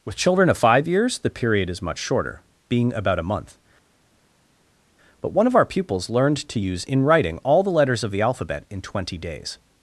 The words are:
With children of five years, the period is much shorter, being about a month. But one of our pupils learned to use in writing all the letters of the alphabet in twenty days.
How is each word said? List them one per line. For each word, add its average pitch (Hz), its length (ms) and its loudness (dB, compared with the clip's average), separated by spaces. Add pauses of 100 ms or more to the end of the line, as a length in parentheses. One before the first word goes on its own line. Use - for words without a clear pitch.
With 107 120 -10
children 180 340 4
of 107 80 2
five 123 320 4
years, 202 320 0
the - 120 -2
period 104 380 0
is 87 140 -8
much 85 160 -6
shorter, 78 420 -4 (280)
being 120 260 0
about 95 240 0
a 82 60 -4
month. 90 340 -6 (1600)
But - 120 -6
one 214 160 2
of 254 80 2
our 151 100 6
pupils - 440 -4
learned 139 380 0
to - 120 -4
use 92 260 -2
in 135 200 0
writing 135 340 2
all 160 260 2
the 202 60 -2
letters 139 340 2
of 101 80 -4
the 98 120 -2
alphabet 85 500 -2
in 95 100 -10
twenty 92 360 -8
days. 82 420 -10 (240)